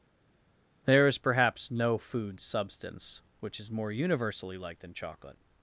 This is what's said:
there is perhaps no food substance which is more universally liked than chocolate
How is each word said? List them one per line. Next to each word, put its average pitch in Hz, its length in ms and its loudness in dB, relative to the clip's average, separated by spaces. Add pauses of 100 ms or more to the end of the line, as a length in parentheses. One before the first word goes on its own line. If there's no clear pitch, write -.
(880)
there 139 200 8
is 131 100 4
perhaps 123 540 2
no 117 260 2
food 104 440 -6
substance - 840 -6 (180)
which - 180 -8
is 107 120 -10
more 110 200 -2
universally 113 680 -2
liked 87 260 -10
than 87 120 -14
chocolate 80 440 -12 (240)